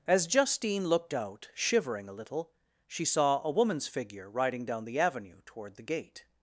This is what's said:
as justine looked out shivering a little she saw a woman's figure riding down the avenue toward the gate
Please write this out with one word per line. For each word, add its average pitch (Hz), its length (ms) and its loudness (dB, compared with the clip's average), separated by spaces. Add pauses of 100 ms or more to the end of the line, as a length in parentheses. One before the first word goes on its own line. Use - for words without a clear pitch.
as 175 200 6
justine 208 600 2
looked 170 260 2
out 107 400 -6
shivering 120 560 0
a 98 40 -10
little 127 380 -8 (360)
she - 180 -6
saw 143 380 4
a 156 80 -2
woman's 180 360 2
figure 101 440 -8
riding 123 340 -2
down 113 200 -4
the 117 140 -4
avenue 107 460 -2
toward 104 300 -14
the 113 80 -18
gate 135 420 -6 (180)